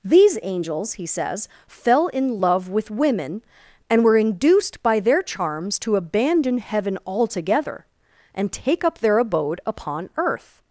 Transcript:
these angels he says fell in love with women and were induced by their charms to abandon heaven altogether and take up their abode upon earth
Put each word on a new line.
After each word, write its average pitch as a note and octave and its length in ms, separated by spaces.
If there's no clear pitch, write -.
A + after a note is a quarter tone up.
these E4+ 380
angels F3+ 520
he F3+ 120
says E3 420
fell C#4+ 400
in C4 340
love F#3 300
with G#3 200
women G#3+ 520
and A#3 160
were A3 140
induced A3 640
by A3 160
their B3+ 240
charms E3+ 560
to G#3+ 180
abandon B3 640
heaven G3+ 480
altogether G3 800
and G3 180
take E4 320
up E4 140
their G#3+ 180
abode E3+ 480
upon E3 520
earth D#4 400